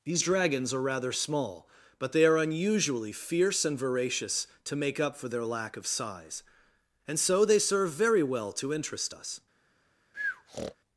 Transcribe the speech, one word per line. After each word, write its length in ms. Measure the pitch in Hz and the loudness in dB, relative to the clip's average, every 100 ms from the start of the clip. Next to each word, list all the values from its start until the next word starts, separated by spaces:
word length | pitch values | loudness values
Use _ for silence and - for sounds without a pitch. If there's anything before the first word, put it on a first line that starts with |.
These 200 | - 170 | -2 -2
dragons 500 | 170 190 180 135 127 | 2 2 2 0 -2
are 80 | 131 | -2
rather 300 | 135 131 127 | -2 -2 -4
small, 560 | 113 - 147 117 85 - - - _ | -4 -2 -2 -4 -8 -18 -20 -20 _
but 120 | 131 | 0
they 140 | 160 | 6
are 120 | 160 160 | 6 6
unusually 720 | 160 156 196 214 147 120 107 | 2 0 2 2 2 -2 -4
fierce 540 | 110 - 170 190 196 | -8 -4 2 2 2
and 120 | 160 139 | 0 0
voracious, 680 | 131 127 127 - 107 - - _ | 0 0 0 -2 -4 -4 -6 _
to 100 | - | -6
make 240 | 143 143 139 | -2 -2 -2
up 160 | 147 | -4
for 140 | 143 127 | -4 -6
their 160 | 117 | -4
lack 320 | 117 117 110 - | -4 -4 -6 -8
of 80 | |
size. 560 | - - 117 90 80 - - _ _ _ _ _ - | -6 -4 -6 -8 -14 -16 -16 _ _ _ _ _ -6
And 120 | 151 | -2
so 260 | - 185 | 2 4
they 140 | 208 208 | 6 6
serve 320 | - 196 185 | 4 2 0
very 320 | 147 226 214 | 2 4 4
well 280 | 139 123 104 | 4 0 -4
to 200 | - 135 | -6 -4
interest 400 | 156 - 104 - | -4 -4 -6 -6
us. 300 | - - - _ _ _ _ _ _ _ - 1077 1017 _ - - - _ | -8 -14 -14 _ _ _ _ _ _ _ -6 -6 -6 _ -10 -10 -12 _